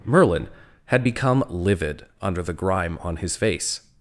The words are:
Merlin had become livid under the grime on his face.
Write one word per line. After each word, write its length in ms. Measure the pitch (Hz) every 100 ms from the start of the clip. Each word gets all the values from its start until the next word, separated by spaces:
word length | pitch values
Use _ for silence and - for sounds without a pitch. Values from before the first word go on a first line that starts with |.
Merlin 440 | - 156 139 82 - - - _
had 200 | - 127
become 400 | 123 117 131 131 -
livid 560 | 87 92 92 76 71 - _
under 220 | 98 87
the 100 | 87
grime 460 | 80 95 92 85 82
on 160 | 87 82
his 200 | 92
face. 460 | - 110 82 - - _ _